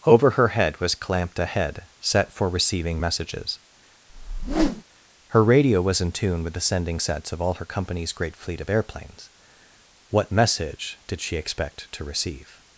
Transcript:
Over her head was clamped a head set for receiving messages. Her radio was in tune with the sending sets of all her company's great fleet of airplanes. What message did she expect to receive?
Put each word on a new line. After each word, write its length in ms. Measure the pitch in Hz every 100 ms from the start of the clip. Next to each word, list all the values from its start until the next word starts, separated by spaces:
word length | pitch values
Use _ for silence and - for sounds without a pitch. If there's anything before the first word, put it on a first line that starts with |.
Over 280 | - 117 135
her 180 | 127 120
head 300 | 117 85 -
was 160 | 90
clamped 420 | - - 92 87 -
a 80 |
head 380 | 85 104 76 - - -
set 340 | - 104 92
for 160 | - 95
receiving 540 | 90 - 90 85 80
messages. 580 | 85 - 82 - - - - _ - - _ - - - - 302 320 - - _ _ _ _
Her 140 | 113
radio 380 | 110 131 139 98
was 220 | 92 92
in 100 | 90
tune 320 | - 101 85
with 80 | 82
the 80 | 82
sending 400 | - 92 85 82
sets 340 | - 73 -
of 80 | 80
all 140 | 87
her 120 | 87 -
company's 460 | - 90 87 82
great 220 | - 82
fleet 260 | - - 82
of 100 | -
airplanes. 580 | 107 - - - - - - - - - - _ _ _
What 220 | 104 98
message 680 | 95 117 - 78 - - - -
did 140 | 85
she 160 | - 82
expect 560 | - - 71 - -
to 120 | -
receive? 560 | 73 - 90 76 - - -